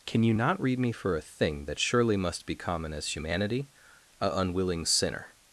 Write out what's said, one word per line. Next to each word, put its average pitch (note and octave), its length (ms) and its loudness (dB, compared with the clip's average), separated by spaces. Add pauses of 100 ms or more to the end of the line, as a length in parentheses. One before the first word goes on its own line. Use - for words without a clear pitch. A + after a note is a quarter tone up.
Can - 180 2
you A2+ 100 6
not B2+ 300 2
read B2+ 180 0
me B2 140 0
for F#2 240 -2
a D#2 40 -2
thing D2+ 440 -2
that D2 140 -6
surely A#2 380 4
must F2+ 300 -2
be D#2+ 80 -4
common D#2+ 380 -4
as D2+ 220 -6
humanity G2+ 540 -2 (520)
a G2 120 0
unwilling F2+ 520 0
sinner?" - 500 -2 (180)